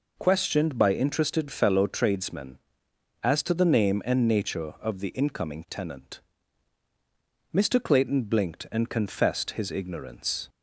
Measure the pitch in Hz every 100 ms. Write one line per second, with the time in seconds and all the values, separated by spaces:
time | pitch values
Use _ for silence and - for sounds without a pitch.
0 | _ _ - 95 - 151 156 127 104 95
1 | 139 - 156 160 147 - 110 95 98 -
2 | 113 98 - 82 67 65 _ _ _ _
3 | _ _ 113 147 - 170 180 127 101 101
4 | - 127 117 110 101 85 78 - 110 95
5 | 98 - 143 - 78 76 82 - 90 67
6 | 65 - _ _ _ _ _ _ _ _
7 | _ _ _ _ _ 170 214 247 - 135
8 | 127 139 107 110 92 - - 113 117 117
9 | 101 - 98 - - - 98 85 92 85
10 | 64 58 - - - _